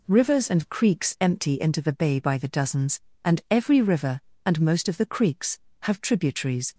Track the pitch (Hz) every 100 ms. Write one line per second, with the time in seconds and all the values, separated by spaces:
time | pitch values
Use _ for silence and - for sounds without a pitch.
0 | - 208 262 285 226 175 156 - 220 170
1 | - - 185 180 151 139 156 151 151 139
2 | 156 135 143 135 139 147 135 139 139 -
3 | - - 175 170 _ 226 233 277 208 160
4 | 139 131 - - - 160 160 170 - 175
5 | 220 - 208 135 - - - - - 202
6 | - 214 147 - 135 123 127